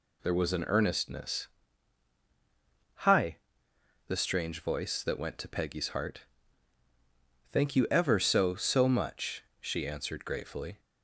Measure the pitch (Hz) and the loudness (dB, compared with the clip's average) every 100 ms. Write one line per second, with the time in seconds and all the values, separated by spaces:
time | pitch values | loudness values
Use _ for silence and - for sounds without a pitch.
0 | _ _ 90 90 87 87 - 107 104 85 | _ _ 0 2 2 0 2 2 2 0
1 | - - - - - _ _ _ _ _ | -6 -8 -6 -8 -8 _ _ _ _ _
2 | _ _ _ _ _ _ _ _ _ - | _ _ _ _ _ _ _ _ _ 0
3 | - 190 85 - _ _ _ _ _ _ | 4 6 4 -6 _ _ _ _ _ _
4 | _ 92 - 92 82 80 - 73 95 - | _ -4 0 -2 -2 -4 -2 -2 -2 -4
5 | - 73 78 - - - 78 76 - - | -4 -2 -4 -6 -8 -4 -4 -4 -6 -4
6 | 76 - - _ _ _ _ _ _ _ | -6 -10 -20 _ _ _ _ _ _ _
7 | _ _ _ _ _ 127 143 131 117 156 | _ _ _ _ _ 0 2 2 4 2
8 | 156 101 - 107 92 90 - 135 131 123 | 4 2 4 4 2 0 0 4 4 4
9 | 80 - - - _ _ - 87 71 73 | 0 -4 -8 -8 _ _ -6 -4 -4 -6
10 | - 78 - - - 71 73 98 _ _ | -6 -8 -6 -6 -6 -8 -8 -10 _ _